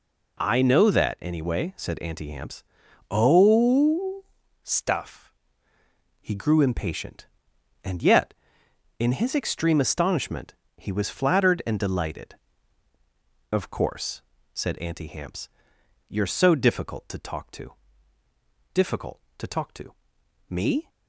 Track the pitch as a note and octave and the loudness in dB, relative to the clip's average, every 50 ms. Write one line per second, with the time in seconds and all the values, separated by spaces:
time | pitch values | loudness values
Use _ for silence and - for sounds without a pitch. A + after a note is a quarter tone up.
0 | _ _ _ _ _ _ _ - D#2+ F#2+ A2 B2+ C3 B2 B2+ D3+ G#3 A3 D3+ G2 | _ _ _ _ _ _ _ -6 -2 0 2 4 4 6 6 6 6 6 4 4
1 | D2+ A#1+ - _ - F2 F2 D#2+ D#2+ E2+ E2 F2 C#3 F#3 - - - - E2 - | 2 2 -2 _ -6 -6 -6 -4 -2 -2 -2 -2 -2 -4 -8 -8 -6 -6 -4 -4
2 | - E2 E2 D#2+ D#2 D2 D2 C2 C#2+ - - - _ _ _ _ _ _ _ _ | -4 -8 -6 -8 -8 -8 -8 -8 -10 -10 -12 -16 _ _ _ _ _ _ _ _
3 | _ _ - G#2+ A2+ C3 D#3+ F3+ G3 G#3+ A3 A3+ A#3+ A#3+ B3+ C4+ D4 D4+ D#4 E4+ | _ _ 0 2 4 6 6 6 6 6 6 4 4 4 4 4 4 2 2 0
4 | G4 F#4+ F#4+ G4 _ _ _ _ _ _ _ _ _ - - - _ - G2 E2 | -2 -6 -8 -10 _ _ _ _ _ _ _ _ _ -6 -6 -4 _ -2 -2 -2
5 | D#2+ - - - _ _ _ _ _ _ _ _ _ _ _ _ _ _ _ _ | -4 -12 -20 -20 _ _ _ _ _ _ _ _ _ _ _ _ _ _ _ _
6 | _ _ _ _ _ - G#2+ G2+ - D3+ D#3 D#3 C#3+ B2+ A#2+ - - F2+ D#2+ - | _ _ _ _ _ -8 -8 -4 2 2 4 4 4 2 2 -2 -2 -4 -4 -6
7 | - - - - - _ _ _ _ _ _ _ _ _ _ _ - G2 F#2 F2 | -10 -12 -14 -16 -20 _ _ _ _ _ _ _ _ _ _ _ -8 -8 -6 0
8 | A2 E3+ A3+ - - _ - _ _ _ _ _ _ _ _ _ _ _ _ _ | 2 4 4 4 2 _ -20 _ _ _ _ _ _ _ _ _ _ _ _ _
9 | A#2+ A#2+ C3 - G#3+ B3+ - D4 - - - - - E3 D#3+ D3 C3 - - - | 0 0 0 0 -2 -2 -2 -4 -4 -4 -6 0 2 2 4 4 2 2 0 0
10 | E3+ F#3+ F#3+ C3+ - - F2 C#2+ - - _ _ _ _ _ - - G#2+ F#2 G2+ | 0 2 2 0 -2 -4 -6 -8 -8 -12 _ _ _ _ _ -10 -8 -4 -2 -2
11 | G2+ - - - C3 C3+ E3 G3 F#3+ F#3 F3+ E3 - - A2 G2+ G#2 F#2+ F#2+ F2+ | -4 -4 -4 -2 0 2 2 4 4 2 0 0 -2 -4 -2 -2 0 -2 0 -2
12 | E2 D#2 D2+ - - _ - _ _ _ _ _ _ _ _ _ _ _ _ _ | -2 -4 -6 -10 -16 _ -20 _ _ _ _ _ _ _ _ _ _ _ _ _
13 | _ _ _ _ _ _ _ _ _ _ - G#2 - - - - G2 - - - | _ _ _ _ _ _ _ _ _ _ -4 -4 -4 -6 -2 -2 -2 -2 -2 -8
14 | - - - - _ _ _ _ _ _ _ - - F2+ D#2+ - F2 E2+ E2 - | -10 -12 -12 -14 _ _ _ _ _ _ _ -6 -6 -6 -6 -4 -8 -8 -8 -8
15 | E2 D#2 - D#2+ D2 C2 - - - _ _ _ _ _ _ _ _ _ _ _ | -10 -10 -10 -12 -12 -12 -14 -16 -16 _ _ _ _ _ _ _ _ _ _ _
16 | _ _ - G#2+ G2+ F#2+ - - F#3 F3+ E3+ C3+ A#2 B2 - - D#2+ - - C2+ | _ _ -2 -2 -2 -2 0 4 4 4 4 6 4 2 2 2 -8 -8 -10 -12
17 | _ _ - D#2+ - - - D2 C#2 _ - - A1+ A#1+ - _ _ _ _ _ | _ _ -12 -12 -8 -8 -10 -10 -10 _ -14 -14 -14 -14 -16 _ _ _ _ _
18 | _ _ _ _ _ _ _ _ _ _ _ _ _ _ _ F#3 F#3 - - - | _ _ _ _ _ _ _ _ _ _ _ _ _ _ _ -2 0 0 -2 -6
19 | - - - _ _ _ _ - - - - D#3+ D3+ _ _ - D2 - _ _ | -6 -10 -12 _ _ _ _ -12 -10 -6 -6 -6 -6 _ _ -14 -14 -14 _ _
20 | _ _ _ _ _ _ _ _ _ _ F2+ F2 F#2+ B2+ G3 D4+ - _ _ _ | _ _ _ _ _ _ _ _ _ _ -4 -2 0 0 0 -2 -4 _ _ _
21 | _ | _